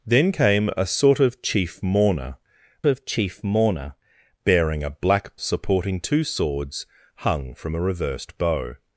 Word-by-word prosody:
Then 130 - +5
came 105 - +3
a 95 - 0
sort 140 - +4
of 130 -2 +2
chief 95 -3 -2
mourner 95 -9 +1 0.5
of 140 -2 +2
chief 100 -4 -3
mourner, 100 -9 0 0.5
bearing 80 -5 +3
a 75 - -4
black 95 +6 0
supporting 95 -1 -1
two 150 - +1
swords 70 - -3 0.3
hung 65 -4 -2
from 80 +4 -7
a 85 - -3
reversed 90 -1 -4
bow. 80 -8 -1
95 Hz, 140 wpm, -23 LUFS, 80-110 Hz, 0.5 s, Then